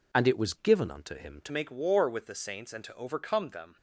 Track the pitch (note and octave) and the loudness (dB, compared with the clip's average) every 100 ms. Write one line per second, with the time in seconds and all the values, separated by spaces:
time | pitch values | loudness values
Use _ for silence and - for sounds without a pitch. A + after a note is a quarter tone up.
0 | _ B2+ B2 A2+ A2 - - G#3+ G2 D2 | _ 4 4 4 0 0 4 6 4 -6
1 | - C2 D2 C#2+ - D3 D3+ B2+ E3 G3 | -12 -12 -12 -14 -8 -6 -6 -4 2 4
2 | C#3+ A2+ - G2+ - G2 A#2 A2 G#2 - | 4 0 -8 -10 -8 -10 -10 -12 -12 -12
3 | B2 D3+ - G#3+ D#3+ F2 E2 _ | -8 -8 -2 -2 -2 -10 -14 _